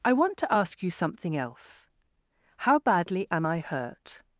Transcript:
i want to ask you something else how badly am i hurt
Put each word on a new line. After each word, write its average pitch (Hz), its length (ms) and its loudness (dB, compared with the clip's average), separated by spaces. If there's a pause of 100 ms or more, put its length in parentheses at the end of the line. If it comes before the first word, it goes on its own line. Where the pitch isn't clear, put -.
i 247 100 4
want 349 240 2
to - 140 -2
ask 208 300 0
you 180 80 -2
something 160 480 -2
else - 520 -8 (680)
how 285 220 4
badly 185 500 2
am 165 160 0
i 165 180 0
hurt - 640 -8 (160)